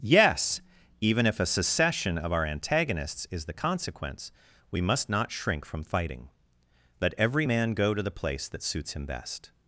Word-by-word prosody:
Yes! - - +6 0.4
even 110 +2 +4
if 110 - +2
a 90 - +3
secession 95 - +3
of 85 +1 -4
our 80 -2 +2
antagonists 75 - -1
is 85 -4 -6
the - - -8
consequence, - - -4 0.4
we 95 - -3
must 90 0 +1
not - - 0
shrink 75 - -3
from 80 -1 -8
fighting. 75 -9 -4 0.7
Let - - 0
every 135 +8 +3
man 115 -3 +2
go 105 0 +2
to 105 - -2
the 100 - -3
place 70 -5 -5
that - - -11
suits - - -3
him 70 - -8
best. 65 -3 -8
90 Hz, 175 wpm, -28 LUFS, 75-110 Hz, 0.7 s, Yes